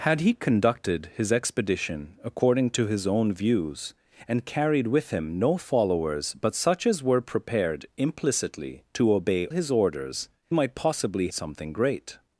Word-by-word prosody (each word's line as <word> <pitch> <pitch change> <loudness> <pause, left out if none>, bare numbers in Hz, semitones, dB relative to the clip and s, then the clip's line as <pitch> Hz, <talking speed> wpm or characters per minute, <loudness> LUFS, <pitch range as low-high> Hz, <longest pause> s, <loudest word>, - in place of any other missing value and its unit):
Had 155 0 +3
he 220 +7 +5
conducted 115 - +1
his 110 -1 -1
expedition 90 -8 -1
according 125 +2 +2
to 120 -2 +1
his 105 -2 -2
own 105 +1 +2
views, 95 - -1 0.3
and 120 +1 -1
carried 150 -3 +1
with 150 +5 +1
him 80 +2 -4
no 165 - +3
followers 85 - 0
but 110 - 0
such 175 +5 +2
as 210 - +2
were 130 -1 +4
prepared 120 - -2
implicitly 65 0 -2
to 115 -3 +4
obey 90 -2 +1
his 165 -4 -2
orders, 65 - 0 0.2
might 135 -6 +1
possibly 105 - -1
something 75 -2 -7
great. - - -2
115 Hz, 145 wpm, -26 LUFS, 90-130 Hz, 0.3 s, he